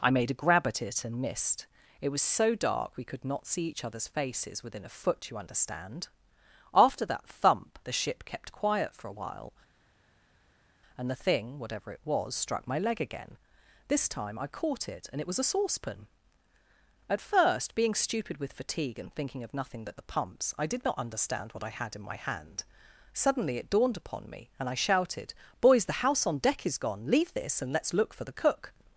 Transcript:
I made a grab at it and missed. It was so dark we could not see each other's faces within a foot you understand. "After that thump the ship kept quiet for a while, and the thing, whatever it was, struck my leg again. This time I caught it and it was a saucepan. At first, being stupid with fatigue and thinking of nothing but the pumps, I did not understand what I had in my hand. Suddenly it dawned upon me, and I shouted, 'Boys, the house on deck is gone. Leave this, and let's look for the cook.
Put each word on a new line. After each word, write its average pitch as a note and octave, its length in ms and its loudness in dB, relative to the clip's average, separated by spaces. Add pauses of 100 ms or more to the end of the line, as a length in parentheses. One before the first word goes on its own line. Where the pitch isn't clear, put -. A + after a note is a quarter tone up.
I B2+ 80 4
made B2+ 220 4
a C3 40 0
grab E3+ 320 6
at - 140 -2
it G#2 240 -4
and A#2+ 160 -4
missed. - 460 -4 (340)
It C#3+ 80 0
was C#3 140 0
so A3+ 320 2
dark A#2 420 -2
we C3 60 -6
could - 200 -8
not C3+ 220 -4
see E3+ 220 -2
each - 180 -6
other's A2+ 220 -6
faces - 560 -4
within G#2 200 -10
a - 60 -14
foot - 400 -2
you - 80 -10
understand. G#2 720 -6 (680)
"After A#3+ 320 6
that D3 220 -6
thump - 560 4
the - 80 -8
ship - 340 -2
kept - 260 -10
quiet G#3 440 0
for - 120 -14
a G2+ 100 -12
while, A#1 380 -8 (1400)
and B2+ 140 -4
the B2+ 60 -2
thing, C3 420 0
whatever A2 340 -8
it - 140 -12
was, B2+ 300 -2
struck - 320 -4
my C3 100 -2
leg A3 240 -2
again. - 360 -8 (500)
This D4 200 2
time G#2+ 300 -4
I C3 80 -4
caught - 420 -4
it F2+ 240 -10
and C#3 80 -4
it D3+ 60 -4
was F3+ 140 -2
a C4 40 0
saucepan. A#2 600 -2 (1040)
At D4+ 120 0
first, B3+ 520 4
being A3+ 220 2
stupid - 420 -2
with C#3+ 160 -6
fatigue B2 460 -6
and F2+ 120 -12
thinking C#3 300 -6
of A#2 140 -10
nothing A#2+ 300 -6
but - 100 -10
the - 80 -16
pumps, - 520 -2
I D#3 120 0
did B3 160 -2
not - 160 0
understand A#2 520 -4
what A#2 120 -8
I G#2+ 60 -6
had A2+ 260 -8
in A2 80 -8
my - 140 -8
hand. F2 460 -6 (480)
Suddenly G3+ 460 2
it - 140 -4
dawned A3+ 260 4
upon G#2 320 -10
me, G#2+ 300 -14
and B2+ 100 0
I B2+ 60 -2
shouted, - 580 0 (280)
'Boys, B3 240 10
the - 180 -4
house C#4 240 2
on D3+ 100 2
deck - 260 2
is D#3 140 0
gone. A2 320 -4
Leave D#4 240 4
this, - 260 -4
and C3 140 -2
let's - 200 -2
look G#3 200 2
for - 100 -10
the - 100 -8
cook. - 380 2 (240)